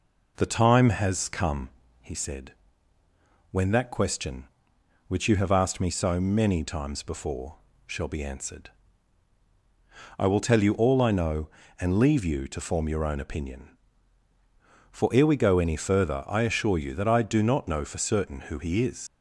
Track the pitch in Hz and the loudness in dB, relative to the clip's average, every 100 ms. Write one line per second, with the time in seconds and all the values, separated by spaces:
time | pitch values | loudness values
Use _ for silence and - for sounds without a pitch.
0 | _ _ _ - 92 - 117 120 127 90 | _ _ _ -4 -2 4 6 8 6 4
1 | 98 90 - - 82 71 65 _ _ _ | -2 -2 -6 -2 -2 -2 -8 _ _ _
2 | - 82 - 69 65 _ _ _ _ _ | -14 -10 -8 -10 -14 _ _ _ _ _
3 | _ _ _ _ _ 95 95 117 127 - | _ _ _ _ _ -2 2 2 0 -2
4 | 98 - - 64 64 _ _ _ _ _ | -2 -2 -8 -8 -14 _ _ _ _ _
5 | _ 92 - 98 92 95 92 - 92 - | _ -2 2 2 4 2 2 0 -4 0
6 | 95 87 95 104 107 87 76 78 71 71 | 0 2 2 2 2 2 -2 -6 -6 -8
7 | - - - 65 65 - _ _ - - | -10 -8 -6 -8 -10 -16 _ _ -14 -8
8 | 78 80 71 67 - - - _ _ _ | -6 -6 -8 -8 -10 -12 -20 _ _ _
9 | _ _ _ _ _ _ _ _ _ - | _ _ _ _ _ _ _ _ _ -20
10 | - - 101 101 - 117 101 104 117 131 | -18 -2 2 2 4 4 4 4 2 4
11 | 120 98 80 78 78 - - - 90 95 | 2 2 0 -2 -6 -14 -20 -6 -2 2
12 | 135 151 87 71 67 - - 85 78 78 | 4 2 0 -4 -6 -10 -4 -2 -2 -2
13 | 76 73 - 82 67 64 - _ _ _ | -2 -4 -6 -8 -8 -12 -18 _ _ _
14 | _ _ _ _ _ _ _ _ _ - | _ _ _ _ _ _ _ _ _ -2
15 | - 117 156 139 107 92 85 78 - 98 | 2 4 4 4 4 4 2 -2 0 2
16 | 87 69 - 104 117 - 110 87 69 69 | 2 -4 -4 -2 0 0 0 0 -2 -4
17 | 101 117 110 113 107 139 - 76 71 - | 0 2 2 2 2 0 -2 -6 -6 -8
18 | - 107 - 67 - 76 87 95 120 65 | -2 -2 -2 -8 -10 -8 -2 -2 -2 -6
19 | - _ | -18 _